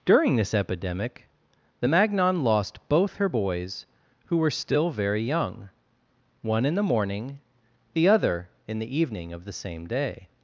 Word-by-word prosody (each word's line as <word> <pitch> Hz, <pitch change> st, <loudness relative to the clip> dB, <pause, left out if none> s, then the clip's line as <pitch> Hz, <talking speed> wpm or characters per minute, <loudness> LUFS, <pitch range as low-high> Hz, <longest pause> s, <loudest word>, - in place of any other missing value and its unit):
During -, -, +6 dB
this 110 Hz, -2 st, +1 dB
epidemic, 95 Hz, -1 st, -3 dB, 0.5 s
the 120 Hz, -, +1 dB
Magnon 185 Hz, -, +4 dB
lost 110 Hz, -6 st, +1 dB
both 175 Hz, +7 st, +2 dB
her 200 Hz, -1 st, +2 dB
boys, 95 Hz, -, -2 dB, 0.4 s
who 170 Hz, -, 0 dB
were 160 Hz, -2 st, +3 dB
still 160 Hz, +5 st, +1 dB
very 105 Hz, -3 st, -1 dB
young, 130 Hz, -, -2 dB, 0.7 s
one 110 Hz, +2 st, +1 dB
in 150 Hz, +5 st, +1 dB
the 205 Hz, -, +1 dB
morning, 115 Hz, -, -1 dB, 0.5 s
the 165 Hz, +3 st, +5 dB
other 90 Hz, -, +3 dB, 0.2 s
in 110 Hz, 0 st, -4 dB
the 115 Hz, +6 st, -5 dB
evening 105 Hz, -, -2 dB
of 85 Hz, +1 st, -11 dB
the 100 Hz, -, -9 dB
same 85 Hz, -1 st, -8 dB
day. 130 Hz, -5 st, -3 dB
115 Hz, 155 wpm, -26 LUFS, 100-165 Hz, 0.7 s, During